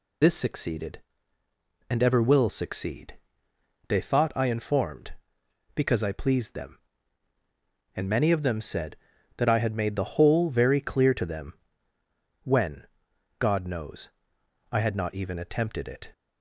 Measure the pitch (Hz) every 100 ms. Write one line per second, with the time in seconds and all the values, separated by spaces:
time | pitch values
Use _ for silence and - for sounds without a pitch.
0 | _ _ 165 - 117 - - 80 80 -
1 | _ _ _ _ _ _ _ _ _ 120
2 | 123 123 117 139 110 - 85 - 90 69
3 | - - _ _ _ _ _ _ _ 101
4 | - 135 156 - 131 117 - 143 87 65
5 | - - _ _ _ _ _ - 143 113
6 | 104 - 139 131 113 - 69 - _ _
7 | _ _ _ _ _ _ _ _ _ -
8 | 95 110 156 165 147 107 - 92 78 -
9 | _ _ _ - 117 113 113 110 107 104
10 | 92 - 151 160 175 120 127 139 - 135
11 | 131 127 85 78 73 - _ _ _ _
12 | _ _ _ _ - 127 87 71 - _
13 | _ _ _ _ 117 98 90 87 73 76
14 | - _ _ _ _ _ _ 110 110 95
15 | 87 95 92 87 87 - 107 - 69 65
16 | - - _ _